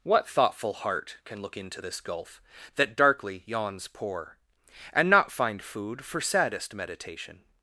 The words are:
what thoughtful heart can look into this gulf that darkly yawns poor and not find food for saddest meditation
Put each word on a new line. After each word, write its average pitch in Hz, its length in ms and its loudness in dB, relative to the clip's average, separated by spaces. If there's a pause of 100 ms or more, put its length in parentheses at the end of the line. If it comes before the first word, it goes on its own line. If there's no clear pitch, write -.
what 196 240 4
thoughtful 117 460 2
heart - 520 -4
can 104 180 -10
look 95 120 -10
into 95 240 -10
this 92 220 -8
gulf - 420 -8 (360)
that 117 180 2
darkly 131 520 4
yawns 107 420 -4
poor 92 480 -8 (560)
and 165 160 4
not 202 200 8
find 110 320 -2
food 110 440 -8
for 165 160 -4
saddest 135 520 0
meditation 90 720 -10 (200)